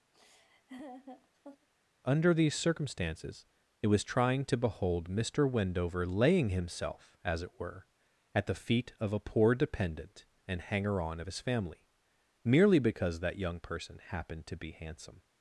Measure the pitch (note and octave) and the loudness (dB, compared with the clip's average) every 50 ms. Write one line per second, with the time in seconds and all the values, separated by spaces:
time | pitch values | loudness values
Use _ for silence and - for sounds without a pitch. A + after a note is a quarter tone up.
0 | _ _ _ _ _ _ _ _ _ _ _ _ _ _ C4 B3+ D#4 C4+ B3 C4 | _ _ _ _ _ _ _ _ _ _ _ _ _ _ -16 -14 -14 -14 -16 -16
1 | C4 C4+ B3+ - _ _ _ _ _ C#4+ C#4 _ _ _ _ _ _ _ _ _ | _ -18 -18 -18 _ _ _ _ _ -20 -20 _ _ _ _ _ _ _ _ _
2 | _ B2 C#3 D#3 D#3+ F3 E3+ D#3 E3 D3+ - - - E3+ D#3+ - D3+ B2 - - | _ 0 0 4 4 4 4 4 2 2 2 0 -2 -2 0 0 -4 -6 -4 -4
3 | F2+ E2 D#2+ - - - - - - _ _ _ _ _ _ _ - G#2+ G#2 G2+ | -4 -4 -4 -6 -10 -12 -12 -14 -20 _ _ _ _ _ _ _ 2 4 4 4
4 | - - - B2+ B2 B2 C3 C3+ C3+ - B2 A#2 B2 A2+ - - G2 F2+ F2 F2 | 2 0 0 2 2 2 2 0 0 -2 0 0 0 -2 -2 0 0 0 0 0
5 | E2+ F2 F#2 G#2+ A2+ - - - C#3+ C3+ B2 A#2 G2 F#2 F2 F2+ F2 E2+ E2+ F2+ | -2 -2 -2 -2 -2 -2 0 2 2 2 2 2 0 2 0 0 -2 0 -2 -2
6 | F2 F2 F2+ G2+ A#2 D3+ F#3+ F#3 C3+ G#2 F#2 F#2 F2 E2+ - - - D2+ - - | -2 -2 2 2 4 4 4 4 2 2 0 -2 -2 -4 -6 -6 -6 -6 -6 -8
7 | - _ _ _ - F2+ E2 E2+ F2 - _ _ F2+ F2+ F2+ F#2+ - _ _ _ | -16 _ _ _ -2 -2 -2 -2 -4 -10 _ _ -10 -10 -10 -14 -20 _ _ _
8 | _ _ _ _ _ _ _ G#2+ - - G2 - - - A#2 A#2+ - - - _ | _ _ _ _ _ _ _ -2 0 0 -6 -6 0 0 0 0 0 -4 -8 _
9 | A2+ G2+ G#2 G#2 _ - - A#2 A2 A2+ B2 B2 D3+ - - - G2+ E2+ D#2 - | -4 -2 -2 -4 _ -2 2 4 6 6 6 4 0 -2 0 -2 -2 -2 -2 -6
10 | - - _ - - _ _ _ _ - F#2+ F2 - - G#2+ G2+ G2+ G#2 G2+ F#2 | -12 -14 _ -20 -20 _ _ _ _ -8 -8 -8 -4 -2 -2 -2 0 0 0 0
11 | E2 D#2+ E2 E2 D#2+ D#2+ - - - B2+ B2 A#2 G2 E2 D#2 _ _ _ _ _ | -2 -2 -4 -6 -8 -10 -10 -8 -4 -2 -2 -2 -2 -4 -8 _ _ _ _ _
12 | _ _ _ _ _ _ _ _ _ A#2 B2 D#3 G3 G#3 F#3+ D3 A#2 A2+ - - | _ _ _ _ _ _ _ _ _ 4 6 8 8 8 6 6 6 4 2 2
13 | - F2+ E2 E2 F2+ F2 - G2+ F#2 E2+ E2+ E2+ - - E2+ E2 - - - - | -2 -2 -2 -2 -4 -4 -2 -2 -4 -4 -4 -6 -8 -8 -8 -8 -8 -12 -16 -20
14 | - - - F2 F2 - E2 D#2+ D#2 - F#2 E2+ - D#2+ D#2 - D#2+ D#2+ D#2+ - | -12 -8 -8 -8 -8 -8 -10 -12 -10 -12 -12 -10 -10 -12 -12 -10 -12 -12 -12 -12
15 | - - - F#2 _ _ _ _ | -16 -20 -20 -20 _ _ _ _